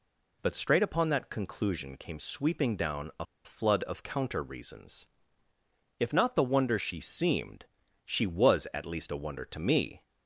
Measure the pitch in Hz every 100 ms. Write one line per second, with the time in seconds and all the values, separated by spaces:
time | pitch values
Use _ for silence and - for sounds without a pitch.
0 | _ _ _ _ 90 - - 160 196 160
1 | 160 143 - - 98 - 104 82 67 67
2 | - 78 - - 143 170 131 98 82 73
3 | 76 - 82 _ - - 110 101 - 90
4 | - 139 131 92 65 65 - 55 50 -
5 | - _ _ _ _ _ _ _ _ _
6 | 117 156 247 - 127 135 127 110 - 85
7 | - - 175 98 50 52 - _ _ _
8 | - - 107 85 123 85 - 73 80 82
9 | - 73 73 67 64 - 90 151 65 -
10 | _ _